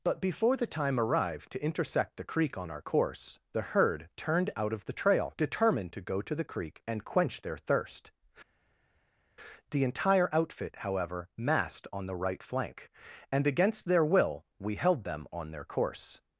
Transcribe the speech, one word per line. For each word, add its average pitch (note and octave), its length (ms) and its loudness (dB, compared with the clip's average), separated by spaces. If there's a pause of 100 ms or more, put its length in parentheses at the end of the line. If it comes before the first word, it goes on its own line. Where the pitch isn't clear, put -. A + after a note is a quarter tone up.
But E3 160 0
before A3+ 380 2
the B3 80 0
time C#3 340 0
arrived A2 520 0
to C3 120 -4
intersect D3+ 540 0
the G2 60 -10
creek D#3+ 340 0
on F2 140 -6
our D2+ 100 -8
course, - 580 0 (140)
the A2 240 -2
herd G#2 400 4
turned E3+ 400 0
out G#2+ 160 0
of G#2+ 140 -6
the - 80 -6
trail, C3 440 2
determined D3 560 2
to F#2 120 -10
go F#2+ 160 -2
to - 140 -4
the D#3 100 -2
creek - 420 -8
and A2 160 -4
quench - 380 0
their E2+ 160 -6
thirst. - 540 -2 (1600)
The C#3 140 2
entire F3+ 480 2
outfit, D#3 460 -2
however, F2+ 580 -4
massed A#2+ 560 -2
on G2 140 -4
the F#2+ 100 -4
right F#2 260 -4
flank, - 480 -6 (400)
and C#3 160 2
against F3 380 2
their E3+ 200 4
will A2+ 400 2 (140)
we G#2 160 -2
held C3 300 2
them D#2 260 -6
on D#2+ 220 -6
their D2 120 -8
course. - 560 -4 (180)